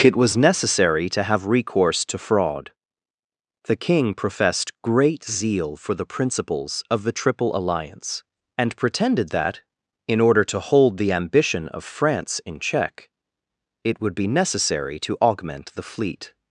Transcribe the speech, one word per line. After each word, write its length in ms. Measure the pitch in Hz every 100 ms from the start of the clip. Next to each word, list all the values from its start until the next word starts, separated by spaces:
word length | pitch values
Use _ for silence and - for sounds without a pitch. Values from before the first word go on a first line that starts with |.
It 120 | 131
was 200 | 110 120
necessary 720 | 110 151 190 - - 90 80 90
to 120 | -
have 240 | 101 107
recourse 600 | 98 123 113 98 87 -
to 120 | - 98
fraud. 540 | - 107 85 71 - _ _ _ _ _ _ _ _ _
The 100 | -
King 400 | 110 - 170 120
professed 560 | 95 101 - 98 - - _
great 420 | 117 117 147 160
zeal 520 | - 104 110 98 76
for 180 | 76 -
the 140 | 95 92
principles 760 | - 131 - 95 80 71 - -
of 140 | 113
the 80 | 107
Triple 440 | - 135 123 120
Alliance, 680 | 98 90 85 76 - - - _ _ _ -
and 180 | 120
pretended 540 | - 120 - 240 202 85
that, 320 | 87 80 - _ _ _ _ -
in 120 | 113
order 240 | 117 107
to 140 | 98 98
hold 380 | - 143 131 92
the 160 | 101
ambition 540 | 90 87 143 156 90 78
of 160 | 76
France 580 | - - 151 117 - - -
in 120 | 76
check, 500 | - 147 87 - - _ _ _ _ _ _ _
it 180 | 113 110
would 140 | 107
be 100 | 90
necessary 720 | 101 147 190 - - 78 69 76
to 160 | - -
augment 500 | 117 101 82 71 -
the 80 | -
fleet. 500 | - - 104 - - _ _